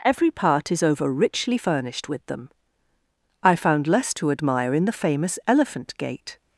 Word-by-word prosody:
Every 275 +7 +3
part 160 - +1
is 175 -1 0
over 150 -4 +1
richly 245 - 0
furnished 145 - -3
with - - -7
them. - - -10 0.9
I 185 -1 +7
found 155 -4 +1
less 235 +10 +2
to 150 -3 -1
admire 130 -4 -1
in 160 +5 +2
the 230 - 0
famous 160 -1 -2
Elephant 270 +5 +1
gate. 475 -1 -9
165 Hz, 165 wpm, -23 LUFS, 145-230 Hz, 0.9 s, I